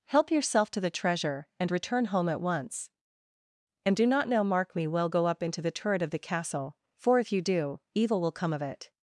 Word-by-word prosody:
Help 305 +4 +3
yourself 240 -9 +3
to 210 - -3
the 180 - +1
treasure, 160 -4 -1
and 180 -1 0
return 235 +8 0
home 190 -5 +1
at 155 +1 -2
once. 175 -7 -3 1.0
And 195 0 +4
do 225 - +4
not 275 +4 +3
now 235 -4 +3
mark 185 -1 0
me 165 -3 -1
well 170 +2 0
go 170 0 +2
up 170 0 0
into 170 0 -3
the 165 0 -1
turret 195 +2 -1
of 165 -3 -2
the 160 - -3
castle; 155 -4 -4 0.2
for 250 +1 +4
if 225 -2 -2
you 195 -2 +2
do, 165 -6 -1
evil 220 0 +2
will 165 -1 0
come 170 0 -2
of 150 - -4
it." 140 -2 -8
180 Hz, 225 wpm, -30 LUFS, 165-210 Hz, 1.0 s, And